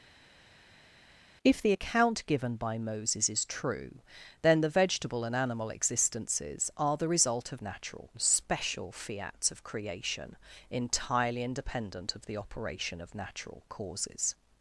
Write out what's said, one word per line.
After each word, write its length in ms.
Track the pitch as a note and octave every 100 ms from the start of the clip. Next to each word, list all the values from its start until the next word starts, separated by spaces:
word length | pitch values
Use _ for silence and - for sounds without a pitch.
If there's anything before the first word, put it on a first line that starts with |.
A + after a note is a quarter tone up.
| - - - - - - - - - - - - - -
If 200 | C4 C4+
the 100 | G#3+
account 560 | F#3+ - A#3 A#3 A3 -
given 300 | C#3+ B2 A2+
by 240 | A#2 A2+
Moses 500 | A2 G#2+ A2 G#2 G#2+
is 160 | G#2+ -
true, 540 | - C#3+ C2+ C2+ - - - - -
then 200 | D#3+ D#3+
the 80 | D#3
vegetable 540 | F#3 F#3+ - C3 A#2+
and 120 | A#2 B2+
animal 340 | C3 A2+ A2
existences 1000 | - - A#2+ - A2+ - - D2 - - -
are 200 | D3 D3
the 100 | E3
result 440 | E3+ C3 A#2+ -
of 100 | B2+
natural 500 | G2+ E2+ - - - -
special 760 | - - - E3+ - - F#2
fiats 580 | - - G2+ F#2 - -
of 120 | -
creation 720 | - A#2 G#2 F#2 - - C2+ - - - -
entirely 720 | B2+ A#2+ - - B2 A#2+ A#2+
independent 720 | B2 B2+ - B2+ G#2 F#2+ F2+
of 120 | G#2 -
the 100 | G#2
operation 640 | G2 - G#2+ - - F2
of 120 | -
natural 500 | G#2+ F#2 - - - _
causes. 680 | - G2 E2+ - - - - _ _